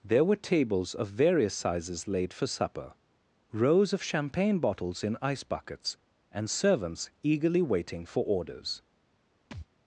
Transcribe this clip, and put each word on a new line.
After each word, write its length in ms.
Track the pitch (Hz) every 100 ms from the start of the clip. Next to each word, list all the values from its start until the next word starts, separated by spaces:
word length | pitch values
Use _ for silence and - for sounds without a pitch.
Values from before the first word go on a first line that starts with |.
There 220 | 98 117
were 100 | 170
tables 600 | 208 - 170 123 95 90
of 140 | - 104
various 440 | 101 160 175 104
sizes 540 | - - 87 85 85 -
laid 260 | 95 90
for 140 | - 127
supper, 480 | - 101 - 65 - _ _ _ _ _
rows 400 | 107 127 175 202
of 80 | 190
champagne 560 | - 165 143 175 202 196
bottles 460 | 123 95 90 90
in 120 | 104 113
ice 220 | 135 135
buckets, 520 | - 73 - 78 - - _ _ _
and 180 | 101 107
servants 640 | - 196 160 85 82 - _
eagerly 400 | 147 156 156 175
waiting 460 | 160 95 85 87 85
for 160 | 131
orders. 560 | - 95 78 62 - - _ _ _ _ _ _ _ - - _